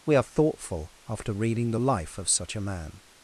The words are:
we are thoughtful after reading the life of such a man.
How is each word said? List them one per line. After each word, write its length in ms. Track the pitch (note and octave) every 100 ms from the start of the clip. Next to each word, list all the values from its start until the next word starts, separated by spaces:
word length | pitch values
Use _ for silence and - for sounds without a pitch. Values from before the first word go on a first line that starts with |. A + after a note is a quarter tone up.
we 100 | -
are 80 | C#3+
thoughtful 680 | - - D3+ - - F2 D#2+ - -
after 260 | G#2+ -
reading 380 | G2+ A2+ A2+ A#2
the 80 | A2+
life 400 | B2+ A2+ D#2+ -
of 120 | F2+
such 260 | - F2+
a 60 | A2
man. 400 | G2+ F#2 D2+ G2 - -